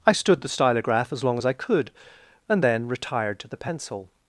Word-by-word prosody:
I 220 - +8
stood 190 -2 +4
the 135 - -7
stylograph 120 -1 +2
as 140 - -6
long 125 -2 +1
as 120 - -4
I 130 - +3
could, 130 - -1 0.6
and 215 -3 +2
then 120 -1 +2
retired 115 -5 -3
to - - -12
the - - -12
pencil. 100 - -8
125 Hz, 210 wpm, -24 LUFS, 115-140 Hz, 0.6 s, I